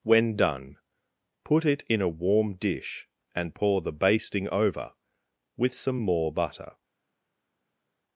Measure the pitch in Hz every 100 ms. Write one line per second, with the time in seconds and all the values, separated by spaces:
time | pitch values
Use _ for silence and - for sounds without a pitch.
0 | 110 113 113 104 90 67 67 - _ _
1 | _ _ _ _ - 156 156 143 - 110
2 | 92 80 90 107 107 92 101 69 - -
3 | - _ _ 87 85 - 104 98 82 78
4 | 95 107 - 101 95 95 107 82 57 _
5 | _ _ _ _ _ - 123 - - 127
6 | 104 85 80 80 80 - - _ _ _
7 | _ _ _ _ _ _ _ _ _ _
8 | _